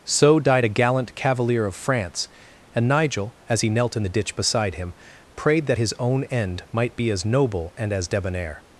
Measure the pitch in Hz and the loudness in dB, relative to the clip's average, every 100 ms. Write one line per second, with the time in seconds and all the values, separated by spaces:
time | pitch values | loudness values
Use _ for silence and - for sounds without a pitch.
0 | - - 147 156 139 131 117 104 120 131 | -2 4 6 6 4 2 2 2 2 2
1 | 123 - 135 127 120 117 104 - - 127 | -4 -4 -2 0 2 2 0 -2 -2 -2
2 | 87 - - - - - - 120 120 143 | -2 -6 -10 -12 -20 -20 -6 0 2 2
3 | 156 104 101 - - 113 113 110 120 113 | 0 -2 -6 -10 -2 0 2 2 0 -2
4 | 101 107 101 - - 120 104 85 90 - | -2 -2 -2 -2 -2 0 -2 -4 -10 -12
5 | - - - - 156 160 139 117 110 - | -20 -20 -20 -2 0 2 2 0 0 0
6 | 123 131 - 123 98 90 - 113 120 - | 0 0 -2 -2 -2 -6 -6 -2 -2 -2
7 | 117 98 104 127 135 98 80 - 107 101 | -2 0 0 2 2 -2 -8 -6 -4 -2
8 | 90 104 92 90 85 73 - | -2 -2 -2 -4 -6 -10 -18